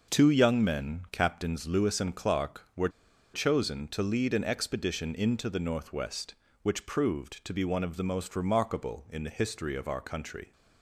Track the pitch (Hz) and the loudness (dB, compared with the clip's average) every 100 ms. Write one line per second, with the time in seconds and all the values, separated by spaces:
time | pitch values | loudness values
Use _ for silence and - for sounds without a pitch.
0 | _ - 147 139 120 120 104 73 69 85 | _ 6 8 8 6 6 4 2 -4 -8
1 | 90 - 87 - 85 80 82 92 104 - | -8 0 0 2 -4 -4 0 2 2 0
2 | 92 - 107 78 71 - - - 90 - | -4 -2 0 0 -2 -8 -18 -2 -2 -2
3 | _ _ _ - 143 147 80 71 76 - | _ _ _ -2 2 2 0 -6 -6 -2
4 | 98 117 127 113 90 90 - 113 92 - | 0 0 2 0 0 -4 -4 -2 -2 -2
5 | 80 82 107 120 117 92 85 80 - 71 | -6 0 0 0 -2 -2 -2 -4 -6 -6
6 | 62 - - - _ _ 104 98 - - | -6 -8 -12 -16 _ _ -2 -2 -2 2
7 | 139 76 67 - - 92 92 92 90 82 | 2 0 -6 -14 -6 -2 0 0 -2 -2
8 | 92 92 - 95 92 110 110 - 65 57 | -2 -2 -4 -4 2 2 0 -4 -6 -10
9 | - 80 76 - 110 - 78 67 69 65 | -10 -8 -8 -2 -4 -2 -6 -4 -4 -6
10 | - 80 - - - _ _ _ | -6 -10 -8 -12 -14 _ _ _